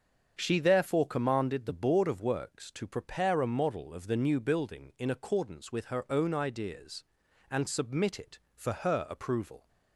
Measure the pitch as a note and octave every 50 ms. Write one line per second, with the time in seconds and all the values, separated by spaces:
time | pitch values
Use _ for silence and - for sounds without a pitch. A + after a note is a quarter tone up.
0 | _ _ _ _ _ _ _ - - - F3 F3 C#3+ E3+ F#3+ F#3+ F3 - - E3
1 | C#3+ - - B2 A#2+ B2+ C3 C3+ C3 B2+ C3+ C3+ A#2 - - E2+ G#2+ B2+ D#3+ F#3+
2 | G3 E3+ A#2+ F#2+ G#2+ B2 A#2 E2 B1+ - _ - - - _ - A#2 G#2+ - B2
3 | - - - - F#3 F#3+ F#3 D#3 C3+ A#2+ A#2 C3 D3+ D#3 A2+ F2 C#2 D2+ E2 F2+
4 | F2+ G2+ A#2 A#2 B2+ D3 D3+ C3+ A2 C3+ D3+ E3+ D3 - - C#2 C3+ C3+ _ _
5 | B2+ C3 B2+ - - - G#3 G3 D#3+ G#2+ E2 D2 - - B2 A#2 - - B2+ B2+
6 | - - C3+ C#3+ D#3+ E3+ E3 D3 C#3+ C#3 A#2 A2+ G#2+ F#2+ D#2+ - - - - -
7 | _ _ _ _ _ _ _ _ _ _ C3+ C3+ C#3 - - - C3+ A2+ B2+ D#3
8 | G3+ G3 - - - _ - - _ _ _ - - B2 A2 - - F3+ E3 A#2+
9 | E2+ E2 E2+ - - - B2 A#2 G2+ - - - _ _ _ _ _ _ _